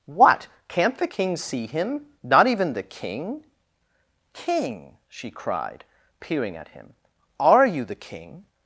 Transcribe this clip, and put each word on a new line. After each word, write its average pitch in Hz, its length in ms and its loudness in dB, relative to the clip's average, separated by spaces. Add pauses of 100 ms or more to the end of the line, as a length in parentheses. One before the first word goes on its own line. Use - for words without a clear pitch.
"What, 165 420 4 (200)
can't 196 300 0
the 349 100 -2
king 185 320 -2
see 120 300 -6
him? 196 380 -4 (180)
Not 135 240 6
even 190 260 0
the 104 100 -4
king?" 156 580 -8 (920)
"King!" 123 640 -6 (120)
she - 220 -14
cried, 65 540 -6 (340)
peering 117 360 -4
at 78 140 -14
him. - 240 -20 (460)
"Are 196 260 8
you 160 200 -2
the 101 100 -8
king?" 104 500 -16 (200)